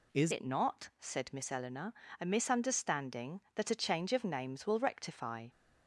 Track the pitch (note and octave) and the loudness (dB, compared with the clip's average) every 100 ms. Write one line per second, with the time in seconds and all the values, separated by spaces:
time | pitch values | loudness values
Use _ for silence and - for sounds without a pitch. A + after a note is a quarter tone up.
0 | _ C#3 D#3+ - B2+ C3+ A#3 - - _ | _ 2 4 2 0 2 2 0 -16 _
1 | - C#3 B2 C#3 - C3 B2 B2+ G3 - | -4 -4 -2 -6 -4 -2 -2 -6 -8 -10
2 | - - F3 G#3+ - B3 B3+ G#3+ - D3 | -18 -4 2 2 4 2 4 0 2 0
3 | C3+ B2 B2 F3+ _ - G#3 A3 - E3 | 0 -6 -6 -8 _ -4 0 0 2 0
4 | F3+ B3+ G3+ C#3+ C3 C3+ - A3 B3+ - | 2 0 2 -2 -2 -4 0 2 2 0
5 | - - A#2+ A2+ A#2 _ _ _ | -10 -6 -6 -6 -10 _ _ _